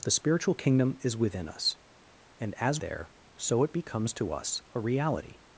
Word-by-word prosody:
The - - 0
spiritual 170 +4 +4
kingdom 130 -2 +3
is 125 -3 0
within 100 -7 -1
us, 75 - +1 0.6
and 105 -3 -5
as 140 +6 +1
there - - -7 0.3
so 120 +3 +2
it 155 - +1
becomes 115 -9 -2
to - - -3
us - - -2
a 120 - -2
reality. 135 +7 -1
125 Hz, 170 wpm, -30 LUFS, 115-150 Hz, 0.6 s, spiritual